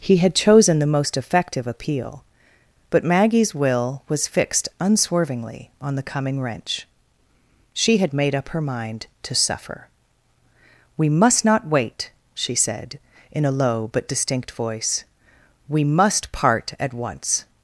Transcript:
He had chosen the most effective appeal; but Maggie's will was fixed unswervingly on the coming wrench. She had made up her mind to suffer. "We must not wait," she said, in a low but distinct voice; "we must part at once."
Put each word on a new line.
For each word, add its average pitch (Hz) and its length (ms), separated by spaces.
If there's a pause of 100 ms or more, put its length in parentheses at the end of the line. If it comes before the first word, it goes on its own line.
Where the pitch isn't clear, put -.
He 190 140
had 180 160
chosen 208 460
the 147 80
most 147 280
effective 135 520
appeal; 127 560 (680)
but - 140
Maggie's 208 500
will 131 540
was 151 200
fixed - 420 (100)
unswervingly 135 920 (100)
on 139 140
the 139 60
coming 135 380
wrench. - 480 (880)
She 226 240
had 170 160
made 143 200
up 135 140
her 165 140
mind 117 460 (160)
to - 100
suffer. - 560 (1040)
"We 156 140
must 196 340
not 220 240
wait," 135 440 (220)
she - 220
said, 113 420 (320)
in 151 140
a 139 80
low 117 400
but - 160
distinct - 440
voice; 113 520 (640)
"we 151 160
must 175 480
part 117 480
at 127 140
once." - 500 (200)